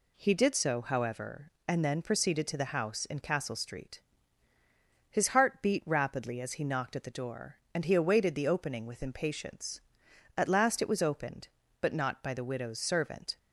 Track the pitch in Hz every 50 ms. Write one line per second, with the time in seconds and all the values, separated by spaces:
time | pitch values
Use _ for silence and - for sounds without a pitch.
0 | _ _ _ _ - 202 196 175 240 285 - - - 147 120 120 117 - 135 123
1 | 120 113 110 - 110 107 - - 143 - _ _ _ - 175 170 160 143 143 165
2 | 160 - - - - 190 160 151 151 - - 139 139 - - 139 113 107 107 -
3 | - - 151 139 - - 151 143 - - 113 - - - - 80 - - - -
4 | _ _ _ _ _ _ _ _ _ _ _ _ _ _ _ _ _ _ _ _
5 | _ _ - 214 202 - - 262 269 247 - _ - 202 202 - _ 156 160 147
6 | 139 139 - 135 120 123 120 123 127 127 - - 147 139 139 131 127 - - 135
7 | - 127 - - 127 120 117 123 127 135 - _ _ _ _ 175 165 151 196 175
8 | 156 170 202 226 196 180 143 147 143 135 175 185 - 147 127 113 110 117 120 -
9 | 143 131 123 - - 151 147 - - - - - - - - - _ _ _ _
10 | _ _ - - _ - _ - 175 - 185 196 220 233 - - - - 220 185
11 | 180 151 143 - - - - - - _ _ _ _ _ _ _ - 160 - 156
12 | 139 131 - _ - 143 131 127 123 127 135 127 123 117 113 - - - 180 170
13 | 147 - - - - - - _ _ _